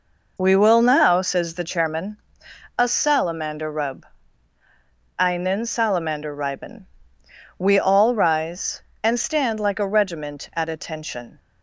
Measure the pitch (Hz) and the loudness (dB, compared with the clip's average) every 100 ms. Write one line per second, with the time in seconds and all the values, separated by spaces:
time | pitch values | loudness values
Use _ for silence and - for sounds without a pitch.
0 | _ _ _ - 185 190 214 233 240 285 | _ _ _ -2 2 6 6 6 6 4
1 | 240 180 185 185 170 170 170 175 160 160 | 4 2 0 -2 -2 -6 -4 -2 -2 -2
2 | 196 208 _ _ - - - - 240 - | -6 -10 _ _ -20 -20 -10 -2 -2 0
3 | 294 285 180 165 156 151 156 151 143 139 | 0 2 0 -2 -4 -4 -4 -2 -4 -6
4 | - - _ _ _ _ _ _ _ _ | -16 -20 _ _ _ _ _ _ _ _
5 | _ - 180 180 180 202 233 - 220 185 | _ -2 0 0 -2 -2 -4 -2 0 0
6 | 165 151 147 143 143 139 - - - - | -2 -4 -6 -4 -4 -6 -10 -14 -20 -20
7 | - _ _ - - _ 185 196 - 196 | -20 _ _ -20 -20 _ 2 2 4 4
8 | 226 233 170 156 160 175 - - _ _ | 4 4 2 2 -2 -6 -10 -10 _ _
9 | 220 233 - 302 254 220 208 190 196 214 | -2 -2 -2 -2 0 0 -2 -2 0 2
10 | 196 165 147 143 - 170 160 160 - 156 | 2 -2 -8 -10 -8 -6 -4 -6 -6 -8
11 | 156 120 120 - _ _ | -8 -10 -12 -18 _ _